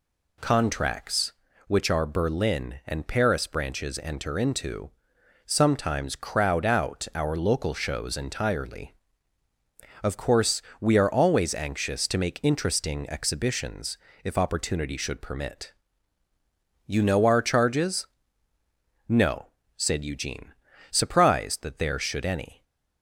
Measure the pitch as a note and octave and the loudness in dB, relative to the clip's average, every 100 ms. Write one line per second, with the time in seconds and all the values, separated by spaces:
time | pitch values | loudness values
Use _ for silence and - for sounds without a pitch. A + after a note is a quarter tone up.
0 | _ _ _ _ - A#2 A2+ - C2+ - | _ _ _ _ 2 2 2 0 -4 -4
1 | - - - _ _ _ - G2 - E2 | -4 -4 -4 _ _ _ 0 2 4 0
2 | D#2 E2+ E2 D#2+ A2 D2+ B1 C2 - D#2 | 2 0 0 2 0 0 -4 -10 -8 -6
3 | - B2 B2 F#2 - D#2 C#2 - D2 C2+ | -2 2 2 2 -2 -4 -4 -6 -8 -8
4 | - C#2+ D#2 D2+ B2+ B2+ - G#1 G1+ _ | -8 -8 -4 -2 0 -2 -4 -8 -10 _
5 | _ _ _ _ - - D3+ C#3 - G2+ | _ _ _ _ -4 2 4 4 0 -2
6 | C3 - - A2 G2+ E2+ G2+ A#2 C#2+ C#2+ | -4 -8 -4 0 2 2 2 2 0 -6
7 | - D#2+ D#2 D#2+ F2+ C3 E2 D2 - C2 | -8 -4 -2 0 2 0 0 -4 -4 -4
8 | A#1 - C#2 - G#2 E2 B1 G1+ - _ | -4 -6 -6 -2 -2 -2 -6 -12 -16 _
9 | _ _ _ _ _ _ _ - - - | _ _ _ _ _ _ _ -20 -20 -4
10 | G#2 - - A#2 G#2+ - - - G#2+ G#2+ | -4 -2 4 4 4 -2 -8 -2 4 6
11 | G2 B2 F3 C#3+ E2+ - D2+ C2+ - C2+ | 6 4 4 4 2 -2 -6 -6 -6 -4
12 | - F#2 F2 - C#3+ D3 F2+ - D#2+ C#2+ | -2 0 -2 0 -2 0 0 -2 -4 -6
13 | C#2 D2+ - D2+ - - A#1+ G1+ - - | -6 -4 -4 -2 -4 -4 -8 -10 -10 -12
14 | _ _ F#2+ G2 F2+ E2+ - F2 D2 C#2 | _ _ -4 0 0 -2 -2 -4 -2 -4
15 | - C#2 - C2+ C#2 - - _ _ _ | -6 -6 -8 -6 -6 -8 -18 _ _ _
16 | _ _ _ _ _ _ _ _ - G#2 | _ _ _ _ _ _ _ _ -2 2
17 | G#2 G2 A2+ A#2 - B2 A#2+ C3 F3+ F#3 | 4 6 6 4 4 2 2 0 -2 -4
18 | - _ _ _ _ _ _ _ _ _ | -8 _ _ _ _ _ _ _ _ _
19 | - A#2 E2+ A1+ - _ _ - - D2+ | 2 4 4 2 -12 _ _ -4 -2 0
20 | D2 C#2 C#2+ - - _ _ - - - | -2 -6 -8 -10 -16 _ _ -20 -4 -2
21 | - F3 E3+ C#2+ G1+ - D2+ - D#2 C#2 | 2 6 6 4 -2 -8 -8 -4 -2 -2
22 | - C#2+ F2+ E2+ - - _ _ _ _ | -4 -4 -4 -4 -8 -18 _ _ _ _